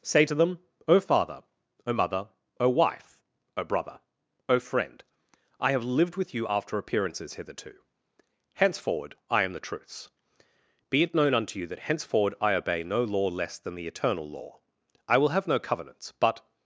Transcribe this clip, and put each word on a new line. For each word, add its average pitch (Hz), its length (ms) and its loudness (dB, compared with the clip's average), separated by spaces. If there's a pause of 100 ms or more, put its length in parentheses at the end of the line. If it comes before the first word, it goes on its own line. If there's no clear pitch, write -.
Say 156 220 6
to 151 100 -4
them, 170 240 2 (280)
'O 175 120 8
father, 110 440 0 (420)
O 120 80 -2
mother, 95 360 0 (300)
O 123 100 4
wife, - 520 0 (340)
O 95 80 -2
brother, 87 360 -4 (500)
O 127 100 4
friend, 92 440 -4 (560)
I 131 120 0
have 127 120 0
lived 139 320 2
with 190 180 -4
you 113 140 -4
after 104 300 -2
appearances 95 560 -4
hitherto. 76 420 -14 (800)
Henceforward 92 600 0 (140)
I 110 140 2
am 95 100 -4
the 82 60 -8
truth's. - 500 -12 (800)
Be 143 140 2
it 170 120 -4
known 147 180 4
unto 113 240 0
you 87 100 -6
that 85 200 -10
henceforward 110 540 0
I 104 140 2
obey 85 280 -2
no 101 200 0
law 101 240 0
less 87 320 -4
than 90 160 -8
the 87 120 -8
eternal 85 420 -4
law. 69 300 -14 (480)
I 117 100 4
will 143 120 4
have 180 180 0
no 139 120 2
covenants - 520 -6
but - 300 0 (240)